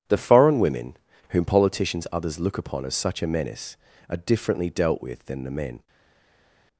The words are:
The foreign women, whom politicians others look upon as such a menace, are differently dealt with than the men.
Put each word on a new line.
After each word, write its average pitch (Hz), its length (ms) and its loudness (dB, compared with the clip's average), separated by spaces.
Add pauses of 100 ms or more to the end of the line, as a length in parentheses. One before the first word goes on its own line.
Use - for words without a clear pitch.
The - 80 4
foreign 135 420 6
women, 69 380 -2 (320)
whom 87 160 0
politicians 95 640 2
others 82 280 -6
look 90 180 -4
upon - 280 -8
as 67 100 -6
such - 260 -4
a 85 60 -2
menace, 78 500 -6 (320)
are - 80 -6
differently 90 520 0
dealt 82 320 0
with 62 240 -12
than 67 180 -8
the 65 80 -8
men. 67 300 -8 (1000)